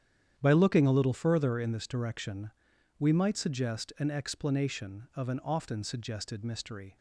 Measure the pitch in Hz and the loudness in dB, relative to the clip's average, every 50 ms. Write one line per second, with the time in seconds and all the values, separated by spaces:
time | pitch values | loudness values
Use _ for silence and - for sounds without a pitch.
0 | _ _ _ _ _ _ _ _ 135 139 151 165 190 190 - 170 143 135 131 135 | _ _ _ _ _ _ _ _ 4 6 8 8 6 6 6 6 6 6 6 4
1 | 131 131 120 - - 165 170 165 143 127 117 120 117 117 113 110 - - - 123 | 4 2 0 0 2 2 2 4 2 0 0 0 -2 -2 -4 -4 -6 -6 -6 -4
2 | 120 113 113 - - 113 98 98 104 107 _ _ _ _ _ _ _ _ _ _ | -4 -4 -6 -8 -8 -8 -8 -8 -10 -10 _ _ _ _ _ _ _ _ _ _
3 | 147 151 156 170 190 208 202 - - 175 135 120 131 117 113 113 - - - - | 2 2 4 4 2 0 -2 -2 -4 -4 -2 -2 -2 -2 -4 -6 -10 -12 -6 -4
4 | 143 147 147 143 - - - _ - 147 139 139 139 135 - - 113 95 95 101 | -4 -2 -2 -4 -6 -8 -8 _ -2 0 2 2 0 -2 -2 -6 -10 -10 -10 -12
5 | 120 _ _ 139 127 120 127 135 - 139 156 160 - - 123 107 101 - - 120 | -16 _ _ -6 -4 -4 -4 -4 -4 -4 -4 -4 -4 -6 -6 -6 -6 -6 -8 -8
6 | 110 - 110 104 - - 117 101 104 117 113 - - - 117 101 98 98 _ _ | -6 -8 -8 -8 -8 -10 -10 -8 -6 -8 -8 -8 -10 -12 -12 -12 -14 -16 _ _